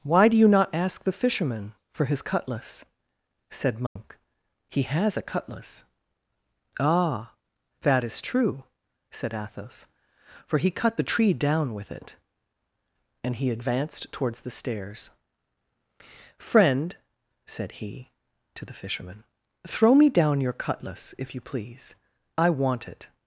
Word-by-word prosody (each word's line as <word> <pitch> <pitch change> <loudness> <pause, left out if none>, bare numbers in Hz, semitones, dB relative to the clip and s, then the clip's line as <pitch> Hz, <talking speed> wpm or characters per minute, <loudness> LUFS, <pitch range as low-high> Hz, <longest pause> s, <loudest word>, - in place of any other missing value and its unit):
"Why 175 +8 +7
do 225 0 +5
you 220 0 +9
not 195 -3 +5
ask 180 +3 -2
the 190 - +1
fisherman 130 - -2 0.2
for 150 - 0
his 140 0 -2
cutlass?" - - -5 0.7
said 125 -4 -2
Monk; 110 -4 -9 0.5
"he 140 - -1
has 170 +10 0
a - - -2
cutlass." - - -8 1.0
"Ah! 150 - +1 0.5
that 130 -3 +4
is 115 -2 -3
true," 220 - -1 0.5
said 120 - -5
Athos; 105 -1 -10 0.6
"for - - +2
he 185 +5 +1
cut 230 +5 0
the - - -1
tree 225 -4 +4
down 150 -5 0
with 100 0 -10
it." - - -13 1.1
And 125 -1 -2
he 130 +2 -1
advanced 125 +5 -3
towards 120 -3 -4
the 125 -1 -8
stairs. 105 -4 -6 1.3
"Friend," 165 - +4 0.5
said - - -7
he 110 +5 -11 0.4
to - - -10
the - - -15
fisherman, 95 +4 -8 0.4
"throw 230 +4 +6
me 295 +1 +9
down 150 - +3
your 125 -2 -1
cutlass, - - -6
if 130 -1 -8
you 130 - -7
please; 120 +1 -10 0.4
I 170 +2 +5
want 130 -6 -1
it." - - -14
135 Hz, 135 wpm, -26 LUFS, 120-180 Hz, 1.3 s, you